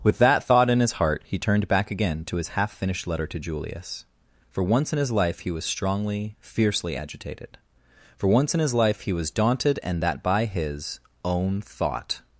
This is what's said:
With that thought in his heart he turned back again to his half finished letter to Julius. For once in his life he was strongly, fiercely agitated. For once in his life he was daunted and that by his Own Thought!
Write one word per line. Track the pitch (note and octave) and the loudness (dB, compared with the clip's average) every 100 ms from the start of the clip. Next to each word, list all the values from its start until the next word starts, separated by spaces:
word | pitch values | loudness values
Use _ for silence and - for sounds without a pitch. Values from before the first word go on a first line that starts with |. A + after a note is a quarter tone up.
With | G#2+ - | 2 6
that | B2 C#3+ | 4 4
thought | - B2 B2 | 4 4 6
in | B2 | 4
his | A#2+ | 2
heart | - D#2+ D2+ | 2 0 0
he | - F#2 | -4 -4
turned | - G#2 G2+ | 2 0 2
back | F#2+ G2+ | 0 0
again | G2 G2+ D#2 | -2 -2 -2
to | D#2+ F2 | -4 -4
his | E2 | -2
half | - G#2 | -2 -4
finished | - F#2+ F2+ | -2 -4 -4
letter | - E2 D#2 | -4 -4 -4
to | D#2+ | -6
Julius. | D#2+ D2+ D#2+ F2 - - - _ _ _ _ | -6 -6 -6 -10 -12 -14 -16 _ _ _ _
For | - | -2
once | F2+ A#2+ D3+ | 2 2 0
in | D3+ | -2
his | C3+ | 0
life | G#2+ F2 - | 2 0 0
he | F#2 | -4
was | E2 | -4
strongly, | - - F#2+ G2 G#2 G#2 G#2 - | -6 -2 -2 0 -2 -4 -6 -12
fiercely | - - G#2+ - F2 | -8 2 2 2 -4
agitated. | C2 D2+ - - - - - _ _ _ _ - _ | -6 -8 -10 -12 -10 -14 -18 _ _ _ _ -20 _
For | G2 | 2
once | A2+ D3 | 4 2
in | E3 | 0
his | D3+ | 0
life | A#2+ A2 G2 | 2 2 0
he | - | -2
was | E2+ D#2+ | -2 -2
daunted | - A2 B2 D3 C#3 | 0 2 2 0 0
and | - F2 | -2 0
that | F2 C#2 | 0 0
by | F#2 G2+ A2+ | 0 0 0
his | F#2 D2+ D2 - - _ _ | -2 -4 -4 -10 -14 _ _
Own | F2+ F2+ F#2+ G2 | -2 0 0 -2
Thought! | - - D#2+ A#1+ - - _ | -6 -4 -2 -2 -8 -12 _